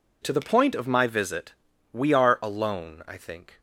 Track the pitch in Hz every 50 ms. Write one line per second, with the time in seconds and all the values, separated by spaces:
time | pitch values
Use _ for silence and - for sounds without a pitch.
0 | _ _ _ _ - - 139 147 - - - 240 269 285 - - 120 131 127 123
1 | 123 120 113 107 98 82 82 87 - - _ _ _ _ _ _ _ _ - 113
2 | 135 151 147 131 127 123 123 - - 107 101 104 107 107 101 90 82 80 80 82
3 | - - 95 95 - - 85 85 85 - - _